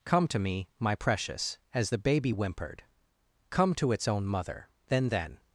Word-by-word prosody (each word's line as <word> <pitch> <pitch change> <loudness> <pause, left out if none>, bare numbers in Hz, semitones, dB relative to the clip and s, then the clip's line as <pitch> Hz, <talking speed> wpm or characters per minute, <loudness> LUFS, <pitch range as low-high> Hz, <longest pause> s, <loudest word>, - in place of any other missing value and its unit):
"Come 175 -1 +5
to 115 - 0
me, 95 -1 -2
my 105 -2 +2
precious!" - - -1 0.2
as 115 -4 +1
the 120 - 0
baby 135 +3 +3
whimpered. 100 -4 -4 0.7
"Come 185 0 +4
to 135 -5 +2
its 110 - 0
own 100 -2 +1
mother, 95 -3 -4 0.2
then 130 -1 +3
then! 85 -9 -2
110 Hz, 175 wpm, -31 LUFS, 100-130 Hz, 0.7 s, Come